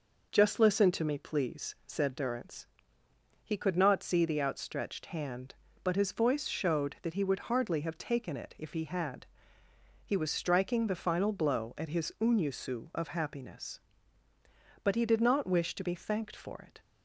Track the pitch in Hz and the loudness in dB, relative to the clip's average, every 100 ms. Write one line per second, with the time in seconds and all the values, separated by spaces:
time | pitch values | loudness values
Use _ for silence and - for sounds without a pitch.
0 | _ _ _ - 208 - 220 - 190 - | _ _ _ 4 4 6 4 8 4 4
1 | 156 143 - 151 127 - - - - - | -2 -2 -2 0 0 -4 -12 -14 -8 -2
2 | 143 131 131 120 - - - _ _ _ | -2 0 -4 -4 -10 -16 -18 _ _ _
3 | _ _ _ _ _ 208 202 170 196 190 | _ _ _ _ _ 0 0 4 4 4
4 | - 175 160 151 139 - - 147 117 - | 2 2 2 2 0 -2 -6 -4 -4 -8
5 | - 165 143 127 131 - _ _ 185 180 | -8 -6 -6 -6 -10 -18 _ _ -2 2
6 | 202 - 233 285 - - 180 156 143 - | 0 2 2 2 -2 -2 2 2 0 -4
7 | 165 165 190 190 - 247 240 160 156 - | -6 -2 0 0 0 0 2 0 -2 -8
8 | - 240 - 123 - - 151 165 160 180 | -2 -2 0 -6 -8 -10 -6 -6 -4 -4
9 | 151 123 - _ - - - - - - | -4 -6 -16 _ -20 -20 -20 -20 -20 -20
10 | - 196 156 - - 180 190 233 220 214 | -2 0 0 -2 4 4 4 0 0 0
11 | 180 170 202 190 156 123 113 127 156 165 | 0 0 0 2 2 2 -2 -6 -4 -2
12 | 156 - 226 233 151 - - 120 - - | -4 -2 0 2 0 -4 -6 -6 -6 -8
13 | 165 175 151 143 120 85 - - _ _ | -6 -4 -4 -6 -12 -12 -14 -14 _ _
14 | _ _ _ _ _ _ - - 202 208 | _ _ _ _ _ _ -20 -4 -2 0
15 | 226 220 233 285 190 180 170 - 175 180 | 2 4 4 2 2 0 0 -4 -4 -4
16 | - 214 220 - - - - - _ _ | -2 -4 -4 -10 -12 -12 -14 -20 _ _